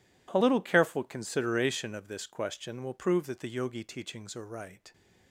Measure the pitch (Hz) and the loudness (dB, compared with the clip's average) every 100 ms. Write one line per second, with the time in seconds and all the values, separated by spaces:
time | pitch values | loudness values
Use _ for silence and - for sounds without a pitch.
0 | _ _ - 190 247 247 - 175 160 143 | _ _ 0 4 6 4 6 6 6 0
1 | - 127 107 139 117 117 131 127 113 104 | -4 -8 -2 0 2 2 2 0 -6 -8
2 | 101 101 - - 101 - - 117 131 127 | -10 -10 -10 -4 -6 -4 -10 -8 -8 -4
3 | 185 175 139 123 123 120 127 117 110 131 | 2 2 0 -8 -6 -4 -4 -4 -8 -10
4 | 110 117 101 120 104 113 95 98 - _ | -10 -12 -12 -12 -10 -12 -12 -16 -20 _
5 | _ _ _ | _ _ _